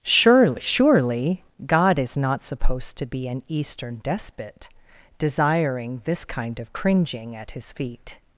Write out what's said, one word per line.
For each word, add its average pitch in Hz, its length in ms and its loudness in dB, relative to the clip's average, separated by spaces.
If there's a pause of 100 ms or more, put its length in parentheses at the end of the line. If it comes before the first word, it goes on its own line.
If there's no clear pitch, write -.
Surely 233 560 6
surely 156 840 2 (220)
God 165 340 4
is 127 180 -2
not 139 240 0
supposed - 560 2
to 143 80 -6
be 127 220 -8
an 127 200 -6
Eastern 139 500 -4
despot, 117 680 -8 (520)
desiring 143 840 0
this 170 200 -2
kind 117 340 -8
of 117 140 -14
cringing 147 640 -2
at 110 160 -14
his - 220 -12
feet. - 460 -10 (180)